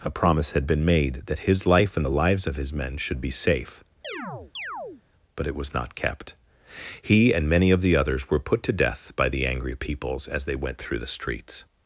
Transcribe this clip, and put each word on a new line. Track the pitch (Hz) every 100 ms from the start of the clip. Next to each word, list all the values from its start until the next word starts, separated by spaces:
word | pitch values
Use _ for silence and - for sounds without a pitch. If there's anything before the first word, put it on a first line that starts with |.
A | 78
promise | - 92 78 76
had | -
been | 69 76
made | 80 85 69 64 -
that | 67
his | - 95
life | 90 90 101
and | -
the | 69
lives | 73 85 95 87
of | 73
his | 69
men | 73 64 67
should | - 65
be | 67
safe, | - - 65 - - _ _ - 381 226 233 - - - 880 539 285 _ _ _ -
but | -
it | -
was | 69
not | 67 58 -
kept. | - - - - _ _ _ - - -
He | - 107 120
and | 85 76
many | 87 92
of | 92
the | 92 80
others | 67 67 -
were | 76
put | - 123
to | -
death | 101 60 - - -
by | 65
the | 67 65
angry | 64 64 64
peoples | - 73 62 65 -
as | 76 71
they | 67
went | 67 60
through | - 62
the | 58
streets. | - - 57 - - - _